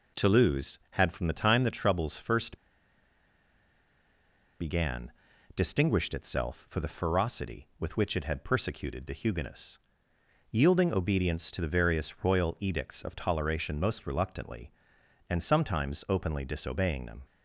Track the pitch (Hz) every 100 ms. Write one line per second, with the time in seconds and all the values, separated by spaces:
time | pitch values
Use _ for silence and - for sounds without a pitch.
0 | _ - 101 110 104 69 69 - _ -
1 | 90 - 85 - 107 120 123 - 104 90
2 | 76 - - 113 - - _ _ _ _
3 | _ _ _ _ _ _ _ _ _ _
4 | _ _ _ _ _ _ 82 85 78 62
5 | 60 _ _ _ _ - 92 - 156 98
6 | - 67 - 69 58 - - 90 76 -
7 | 85 87 117 - 60 57 - _ - -
8 | 101 90 78 73 - - - - 69 64
9 | 65 71 113 85 69 - - - _ _
10 | _ _ _ _ _ 110 151 180 175 101
11 | 90 95 90 85 - - 82 87 87 80
12 | - - 90 92 85 - 98 80 65 -
13 | - - - 80 76 78 - 73 98 117
14 | - 69 95 - - 58 57 _ _ _
15 | _ _ _ 87 - 156 156 80 69 71
16 | - 95 87 73 65 73 - 67 92 69
17 | 60 55 - _